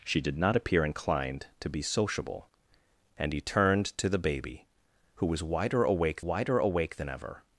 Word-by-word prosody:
She - - +1
did 75 0 -3
not 95 +7 +3
appear 90 -8 +3
inclined 70 -3 -2
to - - -6
be 75 - -5
sociable, - - -2 0.7
and 75 +2 -2
he 75 - -3
turned 100 +2 +4
to 100 - +1
the 100 - +2
baby, 70 -8 -4 0.5
who - - -1
was 80 -1 -2
wider 120 +10 +1
awake 85 -6 +1
wider 120 +10 0
awake 85 -6 0
than 75 -2 -6
ever. 65 -1 -10
85 Hz, 175 wpm, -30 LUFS, 75-100 Hz, 0.7 s, turned